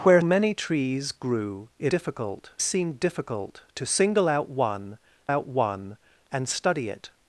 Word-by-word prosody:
Where 180 -2 +10
many 200 +5 +4
trees 135 -5 -1
grew 105 -5 -4
it 140 - 0
difficult 135 - -3
seemed 170 -8 0
difficult 135 - -4
to - - -6
single 195 -2 +5
out 145 -1 +2
one 105 -6 -2 0.3
out 145 0 0
one 105 -6 -2 0.4
and 130 -2 -2
study 155 - +1
it. 100 - -10
135 Hz, 140 wpm, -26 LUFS, 110-170 Hz, 0.4 s, Where